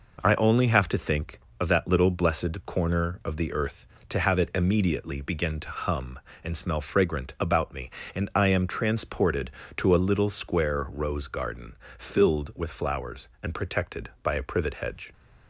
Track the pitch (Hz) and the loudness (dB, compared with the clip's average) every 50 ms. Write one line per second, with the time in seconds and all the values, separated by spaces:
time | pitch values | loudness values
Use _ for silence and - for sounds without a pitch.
0 | - - - - - 101 107 - 110 110 113 123 127 120 113 104 95 - - 92 | -20 -20 -18 0 4 4 4 6 6 6 6 6 4 6 4 4 4 4 -2 -2
1 | - - 76 76 78 - - - - - - - 87 82 90 80 - - 90 87 | 0 0 0 0 -2 -6 -12 -20 -20 -20 -6 -4 2 2 2 2 4 2 4 4
2 | 90 95 92 87 90 85 80 - - 85 82 85 - - - 95 85 85 85 85 | 6 4 4 2 2 2 2 0 -2 -4 -4 -6 -10 -4 -2 -2 0 2 0 0
3 | 85 85 87 - - - 78 78 82 - - 78 73 69 - - - - - - | 0 -2 -4 -6 -8 -8 -4 -4 -4 -2 -2 -4 -4 -4 -6 -12 -20 -20 -20 -20
4 | - - - 95 80 98 92 87 87 - - 87 87 92 104 110 92 90 73 64 | -12 -4 -4 0 2 2 2 2 2 0 0 0 2 2 2 2 2 2 0 -2
5 | - 78 73 71 69 - 87 76 - 80 78 73 - - - - - - 85 69 | -4 -6 -8 -6 -4 -6 -4 -2 -2 -4 -4 -6 -8 -8 -10 -6 -4 -2 -2 -2
6 | 65 64 62 - _ - - - - 87 85 - - 90 80 76 73 - - 98 | -4 -8 -12 -14 _ -20 -20 -12 -8 -4 -4 -4 -2 -2 -4 -4 -4 0 2 2
7 | 95 82 82 71 64 - - _ - 85 87 82 78 - - 69 62 - - - | 2 2 0 -6 -8 -10 -6 _ -2 0 2 0 0 -2 -8 -12 -12 -12 -12 -14
8 | - - - 95 101 - _ 104 101 95 95 92 92 90 - - 113 110 110 107 | -14 -8 -4 -4 -4 0 _ 2 4 4 4 4 2 0 -2 -2 0 0 0 0
9 | - - - - 101 85 69 69 65 - - - - - - - - 95 90 85 | -2 -4 0 0 0 2 2 -2 -6 -6 -10 -16 -18 -12 -8 2 4 6 6 6
10 | 92 98 101 98 101 104 - - - - - 85 80 73 73 71 69 65 65 71 | 6 4 2 2 2 0 0 -2 -2 0 2 2 2 2 0 -2 -4 -4 -4 -4
11 | 76 73 73 73 69 - - 67 64 58 57 58 58 57 - - - - - - | -4 -2 -2 -4 -6 -6 -6 -6 -6 -6 -8 -10 -14 -16 -18 -20 -20 -20 -18 -16
12 | - - - 101 101 90 78 73 73 - - 87 85 82 - - 87 69 69 67 | -14 -2 4 6 6 6 6 2 -2 -6 -6 -6 -6 -6 -4 -4 -4 -2 -2 -4
13 | 64 62 - - - - - _ - 85 80 - - - - - 87 - - - | -6 -8 -10 -12 -14 -14 -14 _ -8 -8 -6 -6 -6 -2 -2 -2 -2 -2 -8 -10
14 | - - - _ _ 76 76 73 67 - - 90 76 73 - - - 62 - - | -10 -10 -16 _ _ -2 -2 -2 -4 -2 -2 -2 -2 -2 -4 -4 -8 -8 -8 -10
15 | - - - - - - - - - | -16 -18 -18 -20 -20 -20 -20 -20 -20